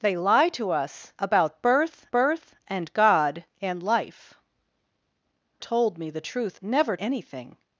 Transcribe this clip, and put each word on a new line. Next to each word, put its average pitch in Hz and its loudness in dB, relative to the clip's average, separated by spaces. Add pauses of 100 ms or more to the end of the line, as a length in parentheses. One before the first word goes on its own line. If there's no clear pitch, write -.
They 196 0
lie 220 4
to 233 -4
us 147 -4
about 185 0
birth 277 0
birth 277 -2
and 185 -6
God 170 4 (180)
and 180 -6
life. 202 -4 (1200)
Told 233 0
me 160 -6
the 156 -8
truth 220 -6
never 233 0
anything. 190 -8 (220)